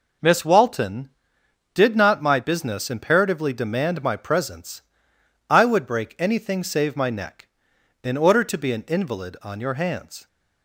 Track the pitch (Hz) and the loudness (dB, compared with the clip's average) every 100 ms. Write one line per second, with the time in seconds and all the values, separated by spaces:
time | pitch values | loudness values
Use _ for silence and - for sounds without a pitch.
0 | _ _ 156 175 151 185 240 - 104 107 | _ _ 2 2 4 4 4 0 -6 -6
1 | 135 _ _ _ _ _ _ - 233 220 | -12 _ _ _ _ _ _ 2 2 6
2 | 208 214 147 139 131 170 147 98 - 113 | 4 4 2 0 0 -4 -4 -8 -6 -8
3 | - 170 196 165 151 123 113 117 156 175 | 0 2 2 -2 -4 -4 -4 -2 -2 -2
4 | 127 104 - 165 156 85 - - _ _ | -4 -6 -2 -2 -2 -14 -18 -18 _ _
5 | _ _ _ _ _ 156 240 214 131 117 | _ _ _ _ _ 4 6 2 0 -6
6 | 110 - 185 226 220 190 175 156 147 139 | -6 -4 -2 -2 -4 -6 -4 -2 -2 -2
7 | 127 107 90 _ - _ _ _ _ _ | -4 -4 -8 _ -20 _ _ _ _ _
8 | 127 131 165 226 233 180 139 113 - 170 | -6 2 4 4 0 -4 -4 -4 -4 -4
9 | 170 101 92 - 104 101 131 135 180 113 | -2 -6 -8 -12 -12 -8 -6 -4 -4 -6
10 | - - _ _ _ _ | -12 -20 _ _ _ _